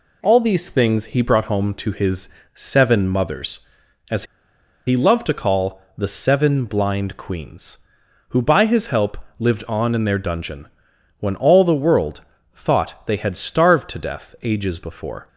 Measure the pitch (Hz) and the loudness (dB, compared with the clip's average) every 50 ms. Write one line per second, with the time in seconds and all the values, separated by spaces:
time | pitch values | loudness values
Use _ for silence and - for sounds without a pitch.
0 | _ _ _ _ - 190 226 247 226 233 202 170 - - - 131 120 113 110 110 | _ _ _ _ 2 4 4 4 4 2 0 0 -2 -2 0 2 2 4 2 0
1 | - - - 123 120 123 120 110 110 - 107 101 101 101 98 - - 107 95 - | -2 -2 -2 -2 2 2 2 2 2 0 -2 0 0 -2 -4 -4 -6 -6 -4 -2
2 | 101 95 95 90 - - - - _ _ _ - - - - 139 131 117 120 104 | -2 -2 -2 -4 -6 -10 -14 -20 _ _ _ -8 -6 0 2 2 4 4 4 2
3 | 95 95 95 95 95 82 78 67 71 - - - _ _ _ _ _ _ _ _ | 2 0 0 -2 -2 -2 -4 -8 -6 -8 -8 -8 _ _ _ _ _ _ _ _
4 | _ _ 117 104 - - _ _ _ _ _ _ _ _ _ _ _ 131 127 123 | _ _ -4 -4 -4 -8 _ _ _ _ _ _ _ _ _ _ _ -2 0 2
5 | 131 185 233 233 233 - 147 - - 101 98 95 92 95 - - _ _ _ - | 4 2 2 2 0 -4 -4 -2 0 0 0 2 0 -2 -4 -10 _ _ _ -6
6 | 104 98 - - - 135 139 139 147 147 143 139 123 104 - 101 101 101 98 101 | -4 -4 -2 -2 2 2 2 2 2 2 2 0 -2 -2 0 0 0 0 0 -2
7 | 98 95 92 - - - 92 85 73 53 - - - - - _ _ _ _ _ | -2 -4 -6 -10 -8 -8 -8 -8 -8 -12 -14 -14 -14 -14 -14 _ _ _ _ _
8 | _ _ _ _ _ _ - 127 120 151 151 180 220 214 233 226 - - 143 113 | _ _ _ _ _ _ -2 -2 2 4 4 4 4 4 2 0 0 0 0 0
9 | 104 104 - - - - _ - 113 120 117 117 - - 113 107 117 117 117 113 | 0 0 -4 -10 -14 -16 _ -2 0 0 0 0 -4 -4 -2 -2 0 0 0 0
10 | 110 104 101 98 95 90 85 85 82 - 76 71 73 - _ _ _ _ _ _ | 0 0 -2 -2 -2 -4 -6 -6 -6 -10 -12 -12 -16 -20 _ _ _ _ _ _
11 | _ _ _ _ - 101 95 - 120 143 175 190 185 170 160 139 135 165 160 107 | _ _ _ _ -4 -4 -4 0 4 6 6 6 6 4 2 2 2 2 2 2
12 | 80 76 82 - - _ _ _ _ _ _ - - - 143 104 82 - - - | 2 -2 -6 -12 -20 _ _ _ _ _ _ -8 -2 0 0 0 0 -2 -8 -12
13 | _ - 107 95 - 104 90 - - - - 160 165 180 175 139 - - - 85 | _ -4 -4 -2 -2 -4 -2 -2 -4 -2 2 2 4 4 4 2 0 -8 -12 -8
14 | 78 - 71 69 - - - _ - 117 107 104 101 95 85 87 - 82 - - | -8 -8 -10 -10 -14 -20 -20 _ -4 -2 -2 -2 -2 -4 -4 -4 -10 -12 -12 -10
15 | - 73 55 52 - _ _ | -10 -10 -10 -10 -14 _ _